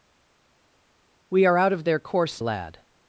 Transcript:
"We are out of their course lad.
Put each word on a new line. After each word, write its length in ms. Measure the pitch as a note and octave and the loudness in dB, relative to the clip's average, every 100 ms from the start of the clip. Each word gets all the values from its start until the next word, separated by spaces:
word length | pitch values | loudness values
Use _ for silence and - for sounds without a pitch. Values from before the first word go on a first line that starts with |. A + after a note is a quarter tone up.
| _ _ _ _ _ _ _ _ _ _ _ _ _ | _ _ _ _ _ _ _ _ _ _ _ _ _
"We 160 | F#3+ | 2
are 140 | F#3 F3 | 4 4
out 140 | F#3+ | 2
of 100 | F#3 | 0
their 160 | D#3+ D#3 | -2 -2
course 420 | - F#3+ E3 - | -2 -2 -2 -4
lad. 420 | A2+ G#2 E2 - _ _ | -6 -6 -10 -18 _ _